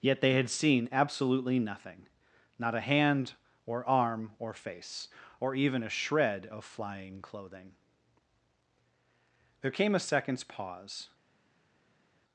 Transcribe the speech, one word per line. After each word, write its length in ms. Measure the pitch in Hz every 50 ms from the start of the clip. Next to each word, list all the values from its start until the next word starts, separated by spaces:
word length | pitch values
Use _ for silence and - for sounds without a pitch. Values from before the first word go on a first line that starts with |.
Yet 200 | - 135 135 131
they 120 | - 131 131
had 160 | 131 131 127
seen 400 | - - - 156 139 127 117 123
absolutely 680 | 135 135 147 143 - - 139 127 127 131 123 127 127 127
nothing 480 | 113 104 98 - - 95 90 92 95 _ _ _ _ _ _ _ _ _ _
not 180 | - 117 117 113
a 60 | 113
hand, 520 | 110 123 143 147 147 147 143 139 127 - - _ _ _ _ _ _
or 220 | - 117 120 123 127
arm, 440 | 135 131 120 117 113 110 110 107 104 _
or 140 | 120 110
face, 560 | 110 - - 107 87 87 - - - - - - - - - - - _
or 140 | 131 131 131
even 280 | 135 139 143 131 127
a 60 | 113 104
shred 580 | - - - - 143 156 143 113 101 98 90 113
of 140 | 107 107 -
flying 560 | - - - 107 101 101 98 95 95 95 98
clothing. 520 | 92 - - 104 98 92 92 92 92 95 95 _ _ _ _ _ _ _ _ _ _ _ _ _ _ _ _ _ _ _ _ _ _ _ _ _ _ _ _ _ _ _ _ _ _ _ _ _
There 100 | - 135
came 240 | - - 196 208 202
a 40 | 170
second's 440 | - - 151 139 - - 127 123
pause. 680 | - - - - 101 92 90 90 98 104 - - - - _ _ _ _ _ _ _ _ _ _ _ _ _ _ _ _ _ _ _ _ _ _ _ _